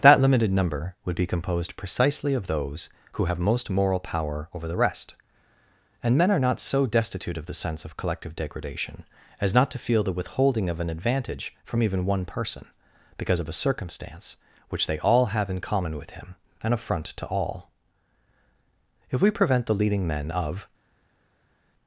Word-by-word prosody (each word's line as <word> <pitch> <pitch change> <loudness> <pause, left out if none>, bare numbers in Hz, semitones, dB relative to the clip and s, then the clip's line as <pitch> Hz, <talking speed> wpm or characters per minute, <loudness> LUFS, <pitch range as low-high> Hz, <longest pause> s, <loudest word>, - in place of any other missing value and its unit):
That 140 0 +12
limited 130 -6 +5
number 90 -2 -1
would 90 - -2
be 90 +1 0
composed 85 -1 -2
precisely 135 +8 +3
of 125 -9 -2
those 75 0 -1 0.2
who - - 0
have 90 0 -1
most 110 +8 +1
moral 95 -1 +2
power 80 -3 -4
over 85 -2 -7
the 85 +2 -4
rest; - - +1 0.9
and 120 +1 +3
men 180 +6 +5
are 200 - +4
not 125 -1 +2
so 135 0 +3
destitute 105 -7 0
of 80 +1 -8
the - - -7
sense 80 -3 +1
of - - -14
collective 80 - -4
degradation 80 -3 -6 0.4
as 100 -1 +2
not 125 +1 +6
to 130 - -4
feel 115 -2 +2
the 95 -3 -2
withholding 110 +2 +1
of 85 0 -4
an 85 - -2
advantage 120 +11 -2
from 115 - -1
even 95 -4 +1
one 95 -2 0
person, 85 - -4 0.5
because 90 -2 +1
of 80 - -4
a 80 - +6
circumstance 100 - -1 0.3
which - - +3
they 75 -1 -2
all 125 +1 +5
have 105 -2 -1
in 95 0 -3
common 90 -6 -2
with 75 - -11
him, 90 0 -14 0.3
an 115 - 0
affront 105 -8 -1
to - - -5
all. - - -4 1.4
If 125 - -1
we 210 +2 +6
prevent 125 - +2
the 110 - +2
leading 105 -2 +1
men 75 -1 -3
of 90 +2 -4
95 Hz, 180 wpm, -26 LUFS, 85-120 Hz, 1.4 s, That